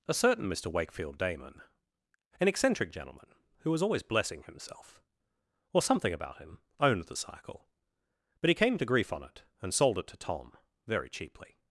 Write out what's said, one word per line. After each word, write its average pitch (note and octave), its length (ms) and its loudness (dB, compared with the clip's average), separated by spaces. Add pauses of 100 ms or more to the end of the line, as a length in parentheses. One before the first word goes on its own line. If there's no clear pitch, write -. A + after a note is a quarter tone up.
A D#3+ 80 0
certain A3+ 340 2
Mister F2 180 -4
Wakefield D#2+ 520 -4
Damon, C#2 420 -4 (760)
an F#3 80 4
eccentric G3 440 2
gentleman, C2+ 360 -14 (320)
who D#3+ 100 -4
was D#3+ 140 2
always G3 180 0
blessing G#2 420 0
himself, - 560 -18 (760)
or F3+ 80 6
something G3 300 2
about C#2+ 280 -8
him, D#2 180 -16 (220)
owned A#2+ 240 4
the - 120 -12
cycle, - 520 -12 (760)
but E3 80 4
he E3+ 60 6
came A3+ 240 2
to C#3 60 2
grief A#2+ 280 2
on D2 80 -6
it, - 220 -18 (180)
and F#2 140 -4
sold A#2+ 240 4
it - 80 -8
to - 100 -20
Tom C2 360 -8 (340)
very A2 220 -4
cheaply. - 460 -14 (140)